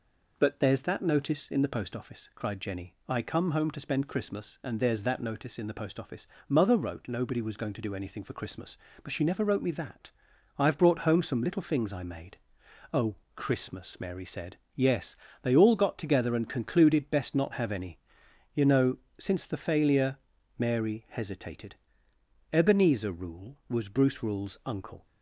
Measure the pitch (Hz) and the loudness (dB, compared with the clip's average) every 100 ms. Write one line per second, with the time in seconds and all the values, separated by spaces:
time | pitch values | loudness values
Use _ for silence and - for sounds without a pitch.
0 | _ _ _ _ 143 - 135 135 - 190 | _ _ _ _ 2 4 2 4 0 -2
1 | 180 151 143 147 - 143 139 120 95 110 | 2 0 0 -6 -2 0 0 -2 -6 -10
2 | - - - - 107 98 101 90 90 _ | -14 -20 -20 -6 -6 -4 -6 -6 -8 _
3 | - 123 - 165 180 151 151 147 - 135 | -4 -4 -2 -2 0 0 -2 -6 -2 -2
4 | 139 131 - 104 - - 131 110 123 110 | 0 -4 -4 -10 -10 -12 -6 0 0 2
5 | 107 127 113 107 120 - 107 - 104 - | -2 -2 -4 -6 -10 -8 -8 -8 -8 -10
6 | 104 110 - - - 139 190 233 110 87 | -12 -14 -16 -20 2 4 6 4 0 -6
7 | - 120 123 120 110 104 107 98 107 98 | -6 -4 -2 -2 -4 -6 -6 -4 -6 -6
8 | 95 - - - 107 - 95 - - - | -6 -10 -10 -8 -8 -10 -14 -16 -20 -16
9 | - - 156 185 208 202 180 156 131 - | -10 -2 0 2 0 2 0 -4 -8 -12
10 | - _ _ _ _ - 139 - 175 165 | -20 _ _ _ _ 0 0 6 4 4
11 | 165 170 170 123 120 185 - 143 107 92 | 4 4 2 0 0 -4 -2 -2 -2 -4
12 | 90 82 87 - _ _ _ - - 151 | -8 -10 -14 -20 _ _ _ -20 -4 -2
13 | 113 - _ - - 120 - 95 - - | -2 -4 _ -12 -4 -4 -4 -12 -14 -10
14 | 90 90 92 98 87 - _ - 131 113 | -10 -8 -10 -10 -12 -14 _ 0 2 2
15 | - - - - 127 131 214 220 196 - | -4 -16 -20 -8 2 6 6 6 0 0
16 | 147 139 120 117 113 131 110 170 156 151 | 0 2 2 0 -2 -4 0 6 6 6
17 | 139 147 - 135 - - 113 98 90 - | 0 -2 0 -2 -2 -4 -4 -4 -6 -12
18 | _ _ _ _ _ - 139 139 127 127 | _ _ _ _ _ 2 4 6 4 0
19 | _ - - 190 - 143 - 156 147 139 | _ -10 -2 -2 -2 -6 0 2 4 4
20 | 135 135 _ _ _ - 117 117 110 110 | 2 -4 _ _ _ -4 0 0 -2 -4
21 | _ - 98 92 87 78 98 - _ _ | _ -8 -6 -8 -10 -12 -16 -18 _ _
22 | _ _ _ _ _ 156 170 196 185 120 | _ _ _ _ _ 2 4 6 6 4
23 | 104 85 90 82 104 143 _ 120 104 117 | -2 -4 -8 -10 -14 -18 _ -4 -2 2
24 | 135 135 110 101 101 - - 101 - 98 | 2 2 -4 -4 -6 -8 -8 -8 -8 -16
25 | _ _ | _ _